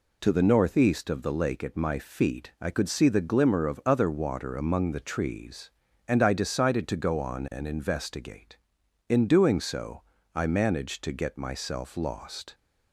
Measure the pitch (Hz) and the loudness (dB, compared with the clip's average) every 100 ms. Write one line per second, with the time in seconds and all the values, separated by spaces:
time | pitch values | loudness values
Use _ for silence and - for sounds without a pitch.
0 | _ _ 107 87 92 117 90 - 120 80 | _ _ 0 4 6 6 4 4 4 4
1 | - 71 71 76 76 65 69 78 80 71 | -4 -4 -4 -2 -2 -4 -6 -4 -2 -4
2 | - - 95 62 - _ 85 - 98 - | -8 0 0 0 -14 _ -4 -2 -2 2
3 | 147 107 85 113 143 92 76 73 127 131 | 4 4 0 2 4 2 0 -2 -2 2
4 | 92 76 76 65 65 64 78 92 90 73 | 0 0 -4 -4 -6 -4 0 0 0 -4
5 | - - 76 53 58 - - _ _ _ | -6 -4 -4 -6 -14 -18 -20 _ _ _
6 | - 120 110 101 98 - 131 120 85 87 | -2 4 4 4 0 0 0 0 -2 -2
7 | 85 80 67 64 67 64 73 78 71 76 | 0 -2 -4 -6 -8 -6 -6 -4 -2 -4
8 | - 73 60 50 _ - _ _ _ _ | -6 -12 -12 -18 _ -20 _ _ _ _
9 | _ 120 110 170 180 87 - 65 57 55 | _ 2 6 6 6 2 -2 -8 -8 -14
10 | _ _ _ 82 82 90 110 80 67 - | _ _ _ -2 0 2 2 0 -4 -8
11 | - 69 76 - 65 67 - 67 64 - | -8 -6 -6 -6 -8 -8 -6 -8 -8 -6
12 | 78 57 - - - _ _ _ _ | -6 -6 -12 -16 -16 _ _ _ _